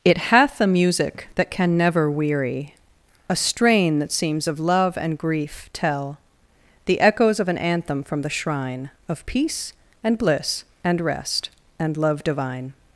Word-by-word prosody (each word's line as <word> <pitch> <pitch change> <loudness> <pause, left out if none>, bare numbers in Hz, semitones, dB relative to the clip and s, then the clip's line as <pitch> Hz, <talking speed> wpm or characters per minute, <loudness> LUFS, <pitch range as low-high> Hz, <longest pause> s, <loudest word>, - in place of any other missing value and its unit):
It 180 -2 +6
hath 245 +9 +5
a 215 - +4
music 180 -4 +1
that 185 - 0
can 175 -2 +1
never 170 -3 +3
weary, 145 -2 -2 0.6
A 185 - +1
strain 190 -5 +4
that 150 - -4
seems 155 -2 -1
of 160 -2 -3
love 180 +2 +2
and 160 0 -3
grief 155 -1 -5
tell, 145 -3 -3 0.7
The 185 - +2
echoes 215 0 +5
of 210 - 0
an 180 - -1
anthem 170 -4 -2
from 145 +1 -5
the 150 - -4
shrine 135 -4 -4 0.2
Of 165 -4 -7
peace, 295 +5 -2 0.3
and 225 +1 +1
bliss, - - 0 0.2
and 175 -1 +1
rest, 160 -3 -2 0.3
and 155 -1 -2
love 155 -1 0
divine. 130 -4 -4
165 Hz, 160 wpm, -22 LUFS, 145-180 Hz, 0.7 s, It